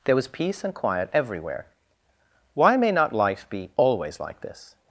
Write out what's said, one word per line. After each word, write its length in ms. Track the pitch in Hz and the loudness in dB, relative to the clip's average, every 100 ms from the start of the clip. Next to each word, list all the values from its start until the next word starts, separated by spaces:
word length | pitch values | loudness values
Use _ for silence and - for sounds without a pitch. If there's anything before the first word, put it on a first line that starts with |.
There 100 | - | 2
was 120 | 131 127 | 2 0
peace 360 | - 170 196 | -4 -4 -4
and 100 | 196 | -8
quiet 360 | - 110 90 95 | -4 -2 -2 0
everywhere. 540 | 151 127 90 80 65 - _ _ _ _ _ _ _ _ | 0 -2 -6 -8 -10 -12 _ _ _ _ _ _ _ _
"Why 240 | - 175 254 | 4 4 4
may 140 | 233 | 2
not 220 | 180 156 | 2 2
life 340 | 110 101 98 - | 2 0 0 -8
be 220 | 98 90 - | -10 -4 2
always 420 | 127 110 76 - | 2 2 -4 -8
like 220 | 76 - | -12 -10
this?" 340 | - - - _ _ | -16 -16 -20 _ _